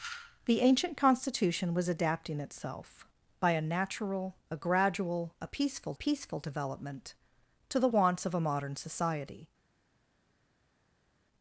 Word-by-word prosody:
The 235 -1 +4
ancient 265 +5 +5
constitution 235 -10 +3
was 180 0 +1
adapting 160 -3 -1
itself, 140 - -10 0.3
by 175 - +5
a 160 -2 +2
natural, 190 +3 -2
a 160 - -5
gradual, 175 0 +1
a - - -7
peaceful 285 -1 -3
peaceful 295 -1 -3
development, 140 -2 -7 0.5
to 265 -3 +1
the 260 - +6
wants 190 -7 +4
of 185 - -2
a 175 - +1
modern 140 -2 -2
society. 160 -2 -4
180 Hz, 115 wpm, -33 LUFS, 160-225 Hz, 0.5 s, the